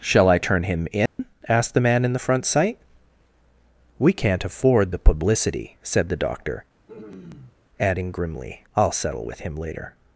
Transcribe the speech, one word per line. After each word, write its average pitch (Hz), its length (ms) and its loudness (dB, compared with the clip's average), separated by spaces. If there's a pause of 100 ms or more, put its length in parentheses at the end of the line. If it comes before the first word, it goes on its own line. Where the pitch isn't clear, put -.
"Shall 98 240 6
I 90 120 6
turn 87 240 0
him 85 280 -2
in?" 110 340 -2 (220)
asked 117 280 0
the 131 40 6
man 123 240 2
in 123 100 0
the 127 60 -4
front 131 260 -2
sight. 190 340 0 (1200)
"We 160 140 4
can't 95 300 -2
afford 101 500 2
the 90 60 -4
publicity," 78 880 2
said 85 240 0
the 85 80 -2
Doctor, 65 480 -6 (1160)
adding 92 320 -2
grimly, 78 520 -8 (120)
"I'll 104 160 4
settle 65 320 -6
with 58 180 -10
him 80 160 -8
later." 80 360 -10 (240)